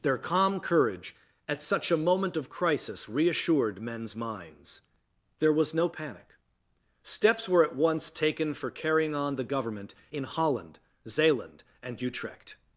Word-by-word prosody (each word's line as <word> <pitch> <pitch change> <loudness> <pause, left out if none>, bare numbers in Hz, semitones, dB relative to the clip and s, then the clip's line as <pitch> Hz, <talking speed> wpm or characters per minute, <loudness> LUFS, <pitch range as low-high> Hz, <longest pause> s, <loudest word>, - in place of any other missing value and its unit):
Their 135 -4 +1
calm 190 +5 +1
courage 95 - 0 0.3
at - - -3
such - - +4
a 170 - +4
moment 180 +3 +1
of 155 -5 -4
crisis 165 -6 -1
reassured 145 - +1
men's 115 -2 -6
minds. 95 -10 -8 0.6
There 155 0 +3
was 155 0 +1
no 170 +2 +2
panic. 155 -3 -12 0.7
Steps 225 -2 +3
were 175 -2 +6
at 150 - -5
once 160 +1 +2
taken 155 -1 0
for - - -6
carrying 155 -1 0
on 145 -1 -2
the 130 - -3
government 115 -6 -5 0.2
in 145 -3 -5
Holland, 130 - -2 0.3
Zeeland 140 - +2 0.2
and 125 -1 -10
Utrecht. 125 -1 -6
150 Hz, 145 wpm, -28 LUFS, 120-160 Hz, 0.7 s, were